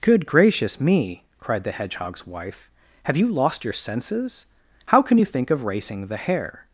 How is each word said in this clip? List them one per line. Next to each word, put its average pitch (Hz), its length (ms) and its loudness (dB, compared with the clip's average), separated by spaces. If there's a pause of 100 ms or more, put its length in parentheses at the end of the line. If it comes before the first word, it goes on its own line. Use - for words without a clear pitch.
"Good 214 240 4
gracious 165 540 4
me!" 127 460 0 (140)
cried 107 240 -4
the 104 80 -6
Hedgehog's 92 540 -8
wife. 87 440 -12 (340)
"Have 139 140 0
you 208 100 2
lost 156 360 0
your 107 100 -4
senses? 208 720 -6 (400)
How 262 160 6
can 233 160 4
you 214 80 6
think 127 240 -4
of 143 140 0
racing 98 440 -6
the 107 80 -6
Hare?" 156 580 -6